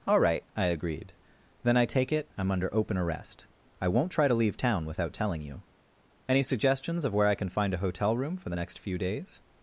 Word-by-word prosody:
"All - - +6
right," - - +3
I - - +1
agreed. 85 -3 -3 0.5
"Then 120 0 +4
I 120 - +6
take 130 +3 +1
it 155 -1 -1
I'm 95 -1 -1
under 95 -1 -1
open 110 -2 +1
arrest. 85 -3 -4 0.3
I 90 - -1
won't 125 - +2
try 150 -5 +4
to 130 - +3
leave 115 -3 +2
town 110 -10 +1
without 80 +2 -4
telling 100 -8 -2
you. 70 -2 -11 0.6
Any 130 +1 +5
suggestions 135 +5 +1
of 130 - -1
where 105 0 +4
I 105 - +4
can 95 -1 -4
find 100 +1 0
a - - 0
hotel 100 +4 0
room 145 +8 -3
for 185 - -9
the 85 - -3
next 85 0 -5
few 95 -3 -4
days?" 90 +1 -5
105 Hz, 225 wpm, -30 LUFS, 90-130 Hz, 0.6 s, All